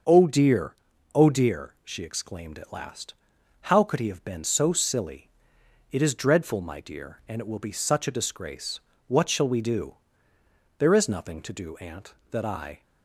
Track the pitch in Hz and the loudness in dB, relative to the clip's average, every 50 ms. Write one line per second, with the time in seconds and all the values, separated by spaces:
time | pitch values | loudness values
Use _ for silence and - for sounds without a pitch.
0 | _ 165 170 180 185 156 - 143 143 139 127 95 78 69 _ _ _ _ _ _ | _ 8 8 8 8 8 4 4 6 6 4 2 0 -6 _ _ _ _ _ _
1 | _ _ - 143 156 151 131 131 127 117 92 73 67 - _ _ _ - - - | _ _ 4 6 6 6 6 4 2 2 0 -2 -8 -14 _ _ _ -14 -12 -12
2 | 87 80 - - - - 101 85 85 80 76 - - _ - 85 67 76 - - | -12 -8 -10 -10 -10 -10 -12 -12 -12 -12 -14 -14 -14 _ -12 -12 -12 -14 -14 -16
3 | - - - _ _ _ _ _ _ _ _ _ - - 180 208 202 208 - 131 | -18 -18 -18 _ _ _ _ _ _ _ _ _ 0 4 4 4 4 2 -2 -4
4 | 117 104 92 90 _ 104 92 80 78 - - - 143 165 175 - - - - 123 | -4 -6 -6 -8 _ -12 -10 -8 -6 -4 0 0 0 2 0 0 -2 -2 -2 -4
5 | 95 78 71 65 _ _ _ _ _ _ _ _ _ _ _ _ _ _ - 131 | -4 -6 -12 -16 _ _ _ _ _ _ _ _ _ _ _ _ _ _ -2 0
6 | 151 151 123 - - 135 151 175 156 - 117 101 90 82 73 73 - - 78 71 | 0 0 0 0 2 4 4 4 2 -2 -6 -6 -6 -8 -10 -12 -12 -14 -14 -12
7 | 69 76 - _ _ - 113 113 104 104 110 104 - 104 - - - - 151 151 | -14 -14 -18 _ _ -10 -10 -10 -8 -8 -8 -8 -8 -8 -8 -6 0 0 0 0
8 | - 143 123 123 - - - - 92 76 69 - - - - - _ _ _ _ | 0 -4 -4 -4 -6 -6 -8 -10 -12 -12 -12 -12 -12 -12 -12 -12 _ _ _ _
9 | _ _ 123 147 170 - - - 147 127 123 117 110 117 117 101 76 67 - _ | _ _ 0 0 2 0 -2 -2 0 0 0 -2 -2 -2 -4 -4 -6 -8 -14 _
10 | _ _ _ _ _ _ _ _ _ _ _ _ _ _ _ _ 139 156 196 214 | _ _ _ _ _ _ _ _ _ _ _ _ _ _ _ _ 2 4 4 4
11 | 202 - 104 85 - - 82 78 - - 98 - 90 80 80 - 92 85 78 - | 2 0 -4 -6 -6 -10 -12 -12 -12 -12 -12 -10 -12 -12 -12 -14 -14 -14 -14 -16
12 | - - _ _ _ _ - 117 107 110 98 - 76 73 71 _ _ _ _ _ | -18 -20 _ _ _ _ -8 -6 -4 -4 -6 -8 -10 -12 -14 _ _ _ _ _